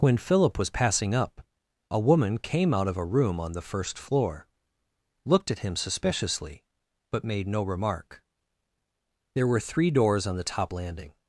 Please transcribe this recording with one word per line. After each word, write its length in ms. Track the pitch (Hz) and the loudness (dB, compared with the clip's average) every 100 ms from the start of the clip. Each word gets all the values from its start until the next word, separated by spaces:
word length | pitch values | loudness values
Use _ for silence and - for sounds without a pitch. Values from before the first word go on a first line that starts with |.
When 160 | 139 120 | 4 2
Philip 400 | - 190 170 - | 2 4 4 2
was 140 | 98 | -4
passing 420 | - 120 - 101 | 0 0 2 0
up 300 | 123 113 - - _ _ _ _ | 0 -2 -6 -20 _ _ _ _
a 80 | 110 | 0
woman 400 | 113 165 101 113 | 4 4 4 -2
came 340 | - 156 185 | -4 0 2
out 140 | 104 95 | 2 0
of 100 | 92 | -2
a 80 | |
room 340 | 85 123 120 85 | -2 0 0 -2
on 120 | 82 | -4
the 100 | 85 | -6
first 380 | - 98 92 - | -6 -6 -6 -8
floor, 480 | - 139 104 76 - _ _ _ _ _ _ _ | -2 0 0 -4 -16 _ _ _ _ _ _ _
looked 260 | 127 190 - | 2 2 2
at 80 | 113 | -4
him 160 | 101 | -4
suspiciously, 880 | 87 - - 185 - 98 - 76 73 _ _ _ _ _ | -4 -6 -2 -2 -2 -4 -4 -8 -14 _ _ _ _ _
but 120 | 113 | -6
made 220 | 113 104 | -2 -2
no 160 | 95 107 | -2 -2
remark. 640 | 95 92 107 85 - - _ _ _ _ _ _ _ _ _ _ _ | -2 -2 -2 -2 -8 -20 _ _ _ _ _ _ _ _ _ _ _
There 100 | 131 | 0
were 140 | 127 117 | 2 2
three 320 | - - 170 | 0 0 2
doors 340 | 139 107 101 | 4 4 4
on 120 | 95 90 | 0 -4
the 120 | - | -4
top 240 | - 92 | -4 -4
landing. 400 | 90 87 85 80 _ | -4 -8 -10 -14 _